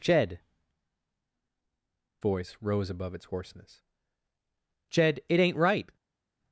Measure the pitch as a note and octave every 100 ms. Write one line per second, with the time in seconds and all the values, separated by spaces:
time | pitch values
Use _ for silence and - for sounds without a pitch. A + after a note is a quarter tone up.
0 | - E3+ G2 F2 _ _ _ _ _ _
1 | _ _ _ _ _ _ _ _ _ _
2 | _ _ G#2+ F#2+ F2+ - G#2 G#2 F#2+ F2+
3 | F#2 F2+ - F#2 - - - - _ _
4 | _ _ _ _ _ _ _ _ _ -
5 | D#3+ C#3+ - E3+ F3+ C#3+ F3 G3+ - _
6 | _ _ _ _ _